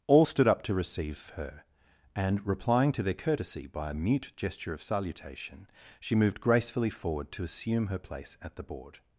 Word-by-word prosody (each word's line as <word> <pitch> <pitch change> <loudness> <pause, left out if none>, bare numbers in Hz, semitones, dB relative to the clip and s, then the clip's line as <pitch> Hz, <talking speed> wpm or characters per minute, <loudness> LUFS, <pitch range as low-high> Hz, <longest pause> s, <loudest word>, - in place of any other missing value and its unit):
All 150 +3 +10
stood 150 -5 +4
up - - +5
to 105 - -2
receive 85 -5 -2
her; - - -10 0.5
and, 100 +1 -1
replying 120 +7 +3
to 115 - -3
their 95 -1 0
courtesy 155 - -2
by 75 0 -7
a - - -8
mute 105 - -1
gesture 85 - -5
of 75 - -10
salutation, 100 -6 -6 0.3
she - - -2
moved 105 -3 +3
gracefully 120 -1 +3
forward 75 -8 -6
to 95 - -5
assume 115 +6 0
her 95 -2 -4
place 70 -7 -8
at - - -13
the - - -9
board. - - -14
100 Hz, 185 wpm, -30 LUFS, 85-120 Hz, 0.5 s, All